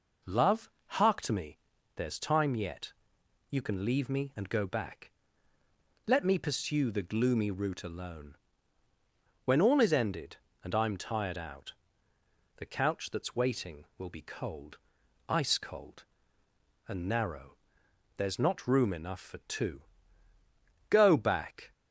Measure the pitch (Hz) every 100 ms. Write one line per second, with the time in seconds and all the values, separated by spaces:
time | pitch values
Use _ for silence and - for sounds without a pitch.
0 | _ _ - 101 156 226 - _ _ -
1 | 220 - - 101 76 - _ _ _ -
2 | 80 - - 156 147 117 95 - - _
3 | _ _ _ _ _ 139 - 95 104 135
4 | 131 135 139 - 98 110 98 113 85 -
5 | - _ _ _ _ _ _ _ _ _
6 | - 269 185 190 - - - 147 127 104
7 | 87 107 123 120 104 92 101 90 90 85
8 | 90 80 73 71 _ _ _ _ _ _
9 | _ _ _ _ - 135 208 285 214 147
10 | 110 90 73 - _ _ 92 107 110 98
11 | - 110 98 87 82 69 - _ _ _
12 | _ _ _ _ _ - - - 139 165
13 | - 107 - 117 127 117 - 73 - _
14 | 90 82 - - 120 78 73 - _ _
15 | _ _ - 160 139 - - 67 73 -
16 | _ _ _ _ _ _ _ _ - 98
17 | 90 117 104 71 67 _ _ _ _ _
18 | _ - 98 95 147 - - 135 113 85
19 | 85 95 - - - - 104 76 - _
20 | _ _ - _ _ _ _ _ _ 214
21 | 208 147 104 87 - - - _ _